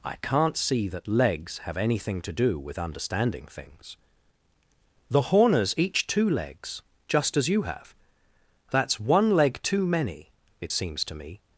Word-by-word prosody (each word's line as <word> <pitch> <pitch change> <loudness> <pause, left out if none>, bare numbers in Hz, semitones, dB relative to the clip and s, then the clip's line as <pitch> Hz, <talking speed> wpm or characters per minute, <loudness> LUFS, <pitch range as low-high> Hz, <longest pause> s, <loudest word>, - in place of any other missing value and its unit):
I - - -7
can't 155 +4 +1
see 120 -7 0
that 90 +2 -10
legs 105 -8 0
have - - -7
anything 105 -4 -2
to - - -7
do 120 -10 +1
with 70 +5 -10
understanding 85 -3 -3
things. - - -16 1.1
The 140 +2 +4
Horners 190 - +4
each 180 +4 +1
two 210 +1 +2
legs, 160 -8 -5 0.3
just 150 -1 +1
as 145 +2 +2
you 210 +2 +2
have. - - -10 0.8
That's 130 -3 +1
one 195 - +4
leg 145 -6 +3
too 195 -1 0
many, 145 - -3 0.3
it - - -6
seems 80 -5 -1
to 80 - -10
me." 75 +7 -14
125 Hz, 155 wpm, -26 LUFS, -, 1.1 s, The